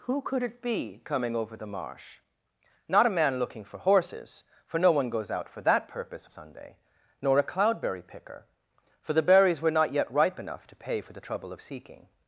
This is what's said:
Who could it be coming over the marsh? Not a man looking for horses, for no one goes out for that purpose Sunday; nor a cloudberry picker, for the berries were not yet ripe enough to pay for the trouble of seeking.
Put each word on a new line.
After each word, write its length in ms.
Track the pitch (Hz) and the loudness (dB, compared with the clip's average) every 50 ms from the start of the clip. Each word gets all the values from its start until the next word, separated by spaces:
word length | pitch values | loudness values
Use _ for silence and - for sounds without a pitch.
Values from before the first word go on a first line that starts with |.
| - | -2
Who 160 | - 262 285 | -2 -4 -2
could 200 | - - - 254 | -2 -2 -2 -2
it 220 | 247 240 233 _ - | -2 -2 -6 _ -4
be 360 | 240 233 185 123 110 92 117 _ | -2 -2 -2 -2 -4 -8 -14 _
coming 320 | - 151 131 131 120 117 | -2 -2 0 0 0 0
over 200 | 113 110 107 110 | -2 -2 -4 -6
the 120 | 104 107 | -10 -10
marsh? 540 | 104 101 95 80 64 - - - - - _ _ _ _ _ _ _ _ _ _ _ _ _ _ | -6 -6 -6 -6 -6 -10 -12 -18 -20 -20 _ _ _ _ _ _ _ _ _ _ _ _ _ _
Not 180 | - 170 202 240 | 2 4 4 4
a 40 | 226 | 4
man 280 | 190 170 156 139 131 | 4 2 2 2 2
looking 260 | 127 123 120 - 113 101 | 0 -2 -2 -4 -12 -12
for 140 | - - | -12 -14
horses, 640 | 98 - 185 202 190 - - - 64 58 - - - - _ _ _ _ | -2 2 4 4 4 4 2 -10 -12 -12 -12 -16 -18 -20 _ _ _ _
for 140 | _ - 165 | _ -2 4
no 120 | 175 180 | 4 6
one 200 | 160 147 135 120 | 6 6 2 0
goes 180 | 113 113 104 95 | 0 -2 -2 -2
out 180 | 104 90 - | -4 -4 -4
for 140 | - - 107 | -6 -12 -2
that 260 | 95 151 196 226 - | 2 2 2 2 0
purpose 400 | - - 113 90 - 80 82 - | -6 -10 -10 -8 -8 -10 -14 -14
Sunday; 520 | - - 85 78 78 73 - 50 50 - _ _ _ _ _ _ _ _ _ | -16 -18 -18 -18 -16 -16 -16 -16 -18 -18 _ _ _ _ _ _ _ _ _
nor 160 | - 139 135 143 | 0 2 2 2
a 60 | 143 | 2
cloudberry 600 | - - 185 202 226 226 160 127 107 95 90 85 | 0 -2 0 0 0 0 -2 -4 -4 -4 -6 -10
picker, 420 | - - 92 _ - 104 - - _ _ _ _ _ _ _ _ _ _ _ | -14 -18 -18 _ -16 -18 -18 -18 _ _ _ _ _ _ _ _ _ _ _
for 140 | _ - 147 | _ -2 0
the 80 | 160 | 0
berries 400 | 147 160 185 190 196 185 170 135 | 4 6 6 8 8 6 2 0
were 80 | 160 160 | -2 0
not 220 | 156 156 156 - | 2 2 0 2
yet 180 | 139 143 127 - | 0 -2 -2 0
ripe 300 | 123 143 156 185 180 - | 2 2 2 2 0 -8
enough 260 | 104 85 73 - - | -10 -10 -10 -12 -14
to 80 | - - | -20 -20
pay 260 | _ - 131 120 107 | _ -6 -6 -6 -6
for 120 | 95 - | -6 -8
the 80 | 101 98 | -16 -16
trouble 320 | - - 110 98 87 90 | -8 -8 -8 -8 -6 -10
of 100 | - - | -12 -12
seeking. 480 | - - 143 127 _ - - - - _ _ _ _ | -10 -12 -12 -12 _ -16 -20 -20 -20 _ _ _ _